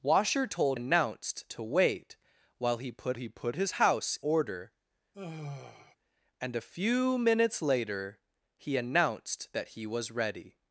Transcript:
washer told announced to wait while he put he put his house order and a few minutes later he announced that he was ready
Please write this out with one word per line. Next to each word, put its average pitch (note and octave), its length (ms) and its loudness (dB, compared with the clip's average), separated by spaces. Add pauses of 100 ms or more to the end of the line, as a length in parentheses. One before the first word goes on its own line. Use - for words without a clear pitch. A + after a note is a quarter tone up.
washer G#3 440 4
told C#3 320 0
announced B2 760 0
to - 160 -8
wait B2 540 0 (400)
while A#2+ 200 0
he B2 140 -8
put B2 260 -6
he A#2 140 -6
put A#2+ 280 -4
his F#3 180 -2
house E3 480 2
order A2+ 500 -2 (1700)
and B2+ 140 -6
a A#2 60 -2
few B3+ 560 0
minutes A3+ 460 2
later G#2 560 0 (380)
he C3+ 200 -4
announced B2 760 -2
that G#2+ 160 -4
he A2 180 -10
was A2+ 240 -4
ready G#2 460 -4 (140)